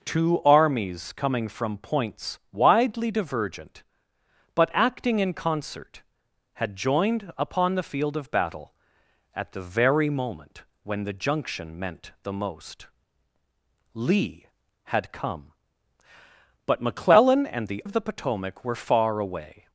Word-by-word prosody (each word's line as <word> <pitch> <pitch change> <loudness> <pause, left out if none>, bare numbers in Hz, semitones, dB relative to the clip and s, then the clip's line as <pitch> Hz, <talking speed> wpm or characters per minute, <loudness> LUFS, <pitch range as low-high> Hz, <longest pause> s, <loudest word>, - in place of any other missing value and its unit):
Two 165 +1 +1
armies 135 - +5
coming 130 -5 -2
from 110 -1 -5
points 120 -2 -4
widely 230 -1 +4
divergent, 130 - -4 0.7
but 165 0 +4
acting 245 -3 +2
in 190 -2 +1
concert 160 -3 -5 0.5
had 110 -4 -4
joined 170 - 0
upon 180 0 0
the 185 - -1
field 150 0 -3
of 145 -4 -8
battle 75 -3 -2 0.6
at - - -7
the 95 - -8
very 130 +11 +3
moment 120 - -6 0.2
when 105 0 -5
the 100 0 -5
junction 100 - -4
meant 90 -4 -9
the 100 - -6
most. 100 -5 -8 1.1
Lee 175 - -1 0.4
had - - -2
come, - - -7 1.1
but - - +1
McClellan 260 +5 +6
and 120 - -5
the 100 0 -7
Of 205 - -12
the 230 - +1
Potomac 115 - -5
were 120 -1 -3
far 110 -1 +2
away. 90 -6 -8
130 Hz, 125 wpm, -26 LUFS, -, 1.1 s, McClellan